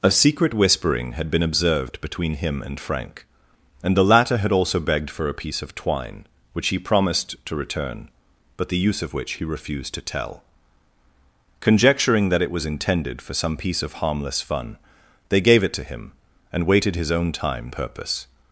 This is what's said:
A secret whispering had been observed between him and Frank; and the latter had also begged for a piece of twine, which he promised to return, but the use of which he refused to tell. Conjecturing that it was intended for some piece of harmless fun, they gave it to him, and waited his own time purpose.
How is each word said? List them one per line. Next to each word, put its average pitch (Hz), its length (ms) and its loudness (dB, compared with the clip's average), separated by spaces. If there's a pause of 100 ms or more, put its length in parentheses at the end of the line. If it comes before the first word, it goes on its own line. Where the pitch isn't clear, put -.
A 101 60 6
secret 147 460 4
whispering 78 560 2
had 76 180 -6
been 82 140 2
observed 80 580 0
between 80 360 -4
him 73 260 -4
and 69 160 -8
Frank; - 480 -8 (560)
and 92 120 2
the 95 80 6
latter 117 340 6
had 101 140 0
also 92 280 2
begged 76 320 -2
for 78 180 -4
a 71 100 -8
piece 78 220 -8
of - 140 -12
twine, 60 500 -6 (280)
which - 160 -4
he 92 100 0
promised 95 560 0 (100)
to 82 100 -6
return, 65 540 -6 (480)
but 90 120 -4
the 90 100 0
use 98 240 2
of 73 100 -8
which 64 200 -4
he - 120 -6
refused 73 480 -6
to - 80 -10
tell. - 420 -8 (1160)
Conjecturing 110 680 4
that 87 120 2
it 85 80 0
was 80 160 -4
intended 76 560 -2
for - 140 -12
some 80 200 -2
piece 87 280 -4
of - 180 -8
harmless 73 400 -4
fun, 60 360 -6 (520)
they 98 100 4
gave 113 240 6
it 92 100 -2
to 69 100 -8
him, 58 300 -12 (380)
and 85 140 0
waited 98 300 4
his 82 160 -2
own 85 200 0
time 62 380 -6
purpose. - 580 -8 (260)